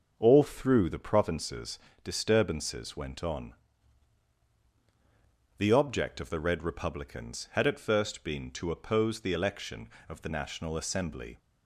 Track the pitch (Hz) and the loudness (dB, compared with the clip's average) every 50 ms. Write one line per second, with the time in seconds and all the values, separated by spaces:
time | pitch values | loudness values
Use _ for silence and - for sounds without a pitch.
0 | _ _ _ _ 110 117 131 147 139 - - - - 131 131 117 92 78 - 76 | _ _ _ _ 8 10 10 10 8 4 -4 -4 2 4 6 6 6 4 0 -4
1 | - - - 107 - - 82 73 - - - 58 58 - - - - - _ _ | -4 2 2 4 4 2 -4 -4 -6 -8 -10 -10 -10 -12 -14 -16 -18 -20 _ _
2 | _ 95 90 - - - 110 110 104 85 80 76 - - - 60 58 - - 73 | _ -10 -8 -6 0 4 4 4 4 2 -2 -6 -6 -8 -8 -8 -12 -12 -10 -10
3 | 71 67 65 - - 85 78 69 60 55 - _ _ _ _ _ _ _ _ _ | -10 -10 -8 -6 -4 -4 -4 -4 -8 -12 -16 _ _ _ _ _ _ _ _ _
4 | _ _ _ _ _ _ _ _ _ _ _ _ _ _ _ _ _ _ _ _ | _ _ _ _ _ _ _ _ _ _ _ _ _ _ _ _ _ _ _ _
5 | _ _ _ _ _ _ _ _ _ _ _ - 101 104 110 135 151 143 110 95 | _ _ _ _ _ _ _ _ _ _ _ 0 4 4 6 4 4 2 -2 -2
6 | 73 - - - 80 - 85 80 76 87 87 78 80 85 76 - - 85 - 73 | -2 -2 -4 -10 -8 -6 -6 -2 0 0 -2 0 -2 -6 -6 -4 -6 -6 -6 -6
7 | 71 - - 60 57 58 - - - - - - 120 143 139 - - - 110 104 | -12 -12 -12 -14 -12 -12 -12 -12 -14 -6 -4 0 0 0 -2 -2 -2 0 2 2
8 | 101 - - - _ 80 76 69 65 - - - - 85 80 - - - 110 110 | 2 -2 -8 -10 _ -6 -6 -6 -8 -10 -10 -6 -4 -4 -6 -6 -4 0 2 2
9 | 110 113 107 - - 95 87 82 92 101 - - - - - - 113 113 - - | 2 0 -2 -4 -4 -2 -2 0 0 -2 -4 -6 -12 -12 -12 -12 -14 -16 -18 -20
10 | - - 82 - - 82 80 76 69 - - - 85 80 80 80 - - - 98 | -14 -14 -14 -10 -8 -6 -4 -4 -6 -6 -8 -8 -6 -4 -4 -4 -4 -4 -4 -4
11 | 90 80 67 64 60 55 57 _ _ _ _ _ _ | -4 -4 -6 -10 -12 -12 -14 _ _ _ _ _ _